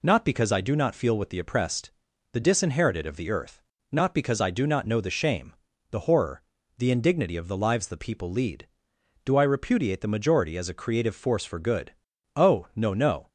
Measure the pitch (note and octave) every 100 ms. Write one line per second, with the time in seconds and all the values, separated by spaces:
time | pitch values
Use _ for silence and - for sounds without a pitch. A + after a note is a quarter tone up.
0 | D#3 A3 - B2 A2 G2 G2+ D3+ C3 -
1 | A#2+ A2 G2 F2+ E2 A#2+ E2+ - - _
2 | _ _ _ B2 C#3+ F#3+ F3+ C3+ E3 E2
3 | D2+ D#2 E2+ G2 - - _ _ _ D3
4 | F#3 - - A2 F#2+ F2+ C#3+ C#3+ G#2+ A2+
5 | G2 - D#3+ F#2+ C#2+ _ _ _ _ A2
6 | - E3 E2 C2+ _ _ _ - B2 B2
7 | C#3 F3 F#2 E2+ E2+ G2 G#2+ A#2 - D#2+
8 | - A2 F2 G2 B2 C#2 - _ _ _
9 | _ _ - C#3 C#3+ C#3 - A#3+ A#2 F#2
10 | G#2+ G#2+ B2 D#3+ D#2+ E2 F2+ F2+ - A2+
11 | A2+ - C3 A2 - F2 G2 G#2 - _
12 | _ _ _ - F#3 G#2+ - A2 G#2+ G2
13 | C#3+ E2 -